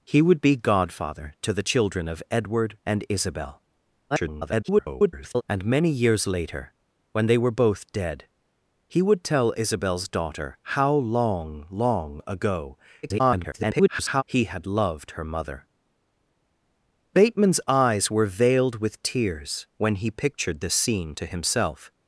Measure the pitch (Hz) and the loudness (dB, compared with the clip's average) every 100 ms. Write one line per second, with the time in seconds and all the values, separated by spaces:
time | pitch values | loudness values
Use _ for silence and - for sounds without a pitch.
0 | - 147 165 170 143 135 113 98 87 - | 2 4 6 6 4 2 4 4 2 -2
1 | 76 76 73 - - 98 - 131 104 90 | -8 -8 -12 -8 -4 -2 0 2 2 0
2 | 82 82 - 113 98 113 110 - - 104 | -6 -8 -2 -4 0 -2 -2 -4 -4 -4
3 | - 98 95 78 69 - _ _ _ _ | -2 -2 -2 -4 -8 -12 _ _ _ _
4 | _ - 80 76 76 95 - 202 - 65 | _ -4 -2 -6 -4 -4 0 0 0 0
5 | 202 - - 123 - 101 101 139 170 135 | 0 0 -6 -6 -2 -4 0 2 2 2
6 | 117 107 101 92 80 71 65 _ _ _ | 2 2 0 -2 -4 -8 -12 _ _ _
7 | _ 110 110 120 123 113 117 98 - 104 | _ -2 2 4 2 2 2 2 -6 -6
8 | 87 73 _ _ _ _ _ _ _ 165 | -6 -6 _ _ _ _ _ _ _ 0
9 | 190 208 - 147 117 - 110 101 95 90 | 2 2 2 2 2 0 -2 -2 0 -2
10 | 95 95 80 76 71 - - - 139 147 | -2 -4 -4 -6 -10 -10 -8 0 2 2
11 | 117 120 117 92 80 76 76 98 123 107 | 0 0 0 -2 -6 -12 -10 -2 0 0
12 | 76 73 - 95 107 90 69 - _ _ | -4 -10 -10 -4 -2 -2 -8 -16 _ _
13 | - - 131 101 85 - 104 127 190 - | -6 0 2 2 -4 -4 -2 2 2 2
14 | - 135 - 127 113 92 95 101 98 78 | -2 -2 0 -2 -2 -4 -4 0 0 -2
15 | - - 80 80 73 69 _ _ _ _ | -12 -10 -6 -6 -8 -12 _ _ _ _
16 | _ _ _ _ _ _ _ _ _ _ | _ _ _ _ _ _ _ _ _ _
17 | _ 180 226 202 202 170 - 135 127 104 | _ 4 4 6 4 4 2 4 4 2
18 | - 107 107 92 120 131 131 113 107 - | 0 0 0 2 4 4 2 0 -4 -4
19 | - 131 107 78 73 - - _ 107 101 | -6 -2 -2 -4 -8 -12 -12 _ 0 0
20 | 110 - 143 - - 76 92 - - 104 | -4 -2 -4 -2 -6 -4 -2 0 0 -2
21 | 80 73 82 90 82 123 92 71 - _ | -4 -8 -8 -4 -2 0 -2 -4 -20 _